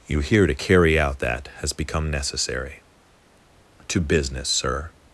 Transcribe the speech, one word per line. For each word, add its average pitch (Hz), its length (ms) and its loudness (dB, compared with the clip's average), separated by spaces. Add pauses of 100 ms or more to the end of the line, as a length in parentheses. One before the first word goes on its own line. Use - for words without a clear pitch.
You 73 140 -2
here 95 280 4
to 71 80 0
carry 85 440 4
out 69 220 -2
that 60 380 -6
has - 140 -4
become 78 380 -4
necessary. 65 720 -6 (1040)
To 101 120 0
business, 71 480 0
sir. 67 440 -2 (220)